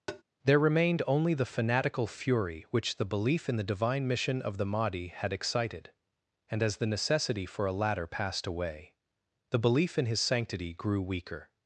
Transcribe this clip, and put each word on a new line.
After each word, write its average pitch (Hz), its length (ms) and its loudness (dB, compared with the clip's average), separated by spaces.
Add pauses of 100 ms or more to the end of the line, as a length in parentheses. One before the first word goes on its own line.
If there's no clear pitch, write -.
(440)
There 139 140 6
remained 160 480 4
only 156 300 2
the 131 100 0
fanatical 120 640 0
fury 92 640 -2
which - 240 0
the 104 100 -2
belief 107 420 0
in 120 100 0
the 107 60 -2
divine 113 440 -2
mission 127 340 -2
of 101 160 -6
the 101 80 0
Mahdi 98 420 -2
had 95 240 -4
excited; 107 600 -4 (580)
and 110 140 0
as 107 140 0
the 113 100 0
necessity 107 580 0
for 98 220 -2
a 95 40 0
ladder 95 360 -2
passed - 400 -4
away, 82 480 -6 (560)
the 120 80 2
belief 127 400 4
in 120 80 0
his 110 120 0
sanctity 98 540 -2
grew 101 280 0
weaker. 87 500 -6 (140)